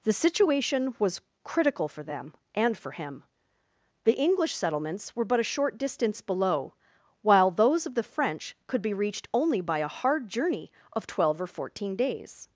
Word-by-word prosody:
The 215 - +3
situation 280 - +2
was 195 -4 0 0.2
critical 290 - +1
for 150 +1 -13
them 150 0 -9 0.2
and 225 +2 +3
for - - -11
him. 145 -5 -9 0.8
The 225 +3 +4
English 330 +3 +2
settlements 160 +2 -3
were 235 0 0
but 245 0 +2
a 230 - 0
short 280 0 0
distance 235 -5 -2
below, 190 -2 -1 0.5
while 195 -3 +7
those 250 - +4
of - - -6
the 235 -3 -2
French 300 - -2
could 255 - -2
be 210 0 -2
reached 205 +1 -3
only 245 - +2
by 165 -3 -1
a 150 0 -4
hard 260 -1 +1
journey 245 - -2 0.2
of 225 - -3
twelve 155 +1 +1
or 180 - -4
fourteen 195 +2 -7
days. 255 +6 -4
220 Hz, 170 wpm, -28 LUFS, 185-270 Hz, 0.8 s, while